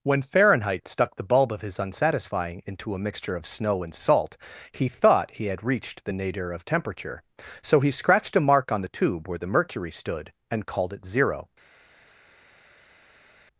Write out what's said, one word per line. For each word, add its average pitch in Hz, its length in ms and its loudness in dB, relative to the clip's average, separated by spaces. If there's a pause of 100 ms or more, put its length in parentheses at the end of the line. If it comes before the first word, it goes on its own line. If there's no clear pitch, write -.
When 139 200 2
Fahrenheit 135 640 2
stuck - 300 0
the 98 120 -10
bulb 127 220 6
of 104 100 -6
his 101 160 -6
unsatisfying 98 880 -2
into 101 300 -6
a 95 100 -6
mixture 101 300 -4
of 82 100 -8
snow 104 380 -2
and 80 100 -8
salt 113 420 2 (360)
he - 160 -2
thought 127 500 2
he 110 80 -4
had 95 180 -4
reached 120 420 -4
the 101 80 -4
nadir 92 420 -4
of 82 100 -10
temperature, 113 580 -6 (380)
so 143 220 4
he 143 100 2
scratched - 460 2
a 151 80 4
mark 139 260 4
on 104 80 0
the 92 160 -8
tube 92 320 0
where 85 120 -4
the 92 60 -6
mercury 101 460 -2
stood 80 400 -6 (180)
and 110 160 -4
called 92 280 -4
it 98 100 -14
zero. 92 460 -2 (2000)